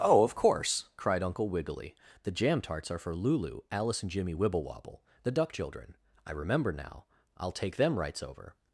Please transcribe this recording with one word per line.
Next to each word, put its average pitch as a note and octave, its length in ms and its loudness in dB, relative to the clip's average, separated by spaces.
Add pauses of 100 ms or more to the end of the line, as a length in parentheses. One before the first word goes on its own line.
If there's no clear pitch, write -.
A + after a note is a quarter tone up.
"Oh, B2+ 200 10
of B2 100 2
course!" - 640 2
cried F#2 240 2
Uncle F#2 260 -2
Wiggily. D#2 480 -4 (280)
"The G2+ 80 -2
jam B2+ 280 2
tarts D#2+ 300 -6
are F2 80 -4
for E2+ 180 -4
Lulu, F#2 460 0 (100)
Alice A2 300 0
and G2 80 -4
Jimmie F2+ 240 -2
Wibblewobble, F2 680 -2 (200)
the - 80 -2
duck D#3 240 0
children. - 460 -8 (280)
I D#2+ 60 -10
remember F#2 400 0
now. - 340 -10 (300)
I'll F2+ 160 -4
take F#2+ 240 -4
them C3+ 240 2
rights D2+ 240 -4
over." C2+ 320 -14 (180)